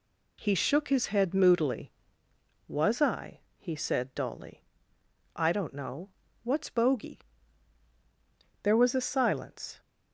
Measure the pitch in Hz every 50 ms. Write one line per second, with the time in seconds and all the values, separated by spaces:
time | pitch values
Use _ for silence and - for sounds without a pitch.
0 | _ _ _ _ _ _ _ - - 208 196 - - - 277 302 294 - 277 254
1 | - - 196 202 196 175 180 190 185 180 180 - 160 135 120 - 139 - _ _
2 | _ _ _ _ _ _ _ _ _ _ _ _ _ - 147 147 151 190 240 -
3 | 302 254 160 - - - - - _ _ _ _ - - 156 151 - - 156 127
4 | 127 131 _ - 135 120 120 - - - - - _ _ _ _ _ _ _ _
5 | _ _ _ _ _ _ _ - 160 165 180 208 175 123 - 143 135 127 127 147
6 | 185 208 _ _ _ _ _ _ _ 233 269 302 - - _ 233 233 254 269 208
7 | - - - _ - _ _ _ _ _ _ _ _ _ _ _ _ _ _ _
8 | _ _ _ _ _ _ _ _ _ _ _ _ - 202 214 226 240 247 - 262
9 | 254 - - 269 254 214 156 131 - 113 _ - - - - - _ _ _ _
10 | _ _